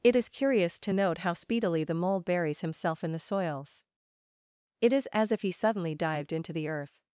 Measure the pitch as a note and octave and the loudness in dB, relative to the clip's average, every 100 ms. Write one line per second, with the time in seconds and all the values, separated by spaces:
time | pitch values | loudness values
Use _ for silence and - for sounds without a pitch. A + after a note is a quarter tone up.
0 | A#3+ B3 A3+ - C#4 A#3+ E3+ - - F#3+ | 6 4 0 0 2 4 2 -2 -2 2
1 | G3 D#3+ F#3 E3+ - A#3 G#3 E3 D#3 E3 | 2 0 -2 -4 -2 0 2 0 0 0
2 | F3+ G3 F3 F3+ D#3+ D3 E3 D#3+ F3 D#3+ | 0 0 0 0 0 -2 -6 -2 -4 -2
3 | E3 D#3+ - G3 F3 C#3 C#3+ - _ _ | -4 -6 -4 -2 -2 -4 -10 -16 _ _
4 | _ _ _ _ _ _ _ _ A#3 C4+ | _ _ _ _ _ _ _ _ 4 4
5 | - G#3+ A3 A3 G3 - G#3+ G#3 E3 D#3 | 2 0 2 0 -2 0 0 0 -4 -2
6 | D#3+ D3+ D3 D#3+ E3 D#3+ D3+ D#3 C#3+ _ | -2 -2 -2 -4 -4 -6 -4 -6 -8 _
7 | _ | _